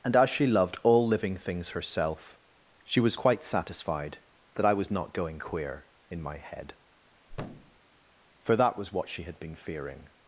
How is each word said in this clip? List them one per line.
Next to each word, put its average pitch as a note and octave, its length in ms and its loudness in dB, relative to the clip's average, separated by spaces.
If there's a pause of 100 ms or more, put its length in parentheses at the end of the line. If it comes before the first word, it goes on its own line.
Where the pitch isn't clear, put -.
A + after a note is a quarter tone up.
And B2+ 120 0
as B2+ 140 8
she - 180 2
loved F#2+ 360 2
all A#2 240 6
living G#2 280 0
things F2 360 -6
herself - 680 -2 (440)
she - 160 0
was A#2 160 4
quite - 300 2
satisfied D2+ 760 -2 (380)
that G#2 100 0
I G#2 80 6
was G2 160 -2
not F#2 240 -4
going D#2+ 260 -4
queer D2 480 -8 (220)
in F2 120 -8
my D2+ 160 -8
head, C#2 380 -14 (1600)
for - 160 2
that A#2+ 220 2
was G2+ 160 -8
what F#2+ 160 -4
she - 140 -10
had E2 160 -12
been D#2+ 160 -12
fearing. C#2+ 540 -10 (180)